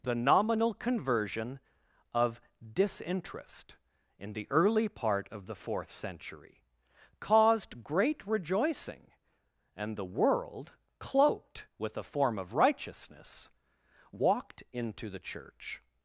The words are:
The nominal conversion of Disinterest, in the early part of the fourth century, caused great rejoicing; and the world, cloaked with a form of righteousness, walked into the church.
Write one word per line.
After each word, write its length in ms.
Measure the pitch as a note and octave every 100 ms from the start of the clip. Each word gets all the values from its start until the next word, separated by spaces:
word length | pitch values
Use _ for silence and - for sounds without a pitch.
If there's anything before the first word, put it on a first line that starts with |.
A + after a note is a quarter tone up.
The 120 | -
nominal 580 | A#2+ B2 F3 G#3+ A3 A3+
conversion 840 | - A#3+ A#3+ C3 A#2 G2+ A2+ A2+ C3+ _ _ _ _ _
of 300 | A#2+ A#2+ A2+ _ _ A2+
Disinterest, 1000 | A2+ G3 - - F#3 - - - - - - _ _ _ _
in 160 | G2+
the 140 | G#2 -
early 400 | D3 F#3 A3+ A3
part 400 | - A2+ G2 G2
of 160 | A2
the 100 | F#2+
fourth 360 | G#2 - G2+ E2+
century, 720 | - G2+ E2+ - D#2 D2+ _ _ _ _ _ - _
caused 640 | - A3 A3 A3+ - B2
great 420 | A2 D#3+ C4 D4+
rejoicing; 840 | G3 G#3+ D#3 F#3+ D4+ C#4 - C#2 - _ _ _ _ _ _
and 220 | - G#2+ G#2
the 80 |
world, 680 | F#2 G#2 B3 E3 E2 G2+ D3 _ _ _
cloaked 680 | - C4+ D4 A3+ _ - - _
with 180 | G#2+ -
a 80 |
form 340 | G2 D3 C3 G#2+
of 160 | F2+
righteousness, 960 | A#2+ - - - - - C#2+ - - - _ _ _ _ _ _
walked 520 | G2+ C#3+ A3+ - - -
into 360 | B2 A#2 - G#2+
the 100 | F#2
church. 600 | - D#2+ C2+ _ - - _ _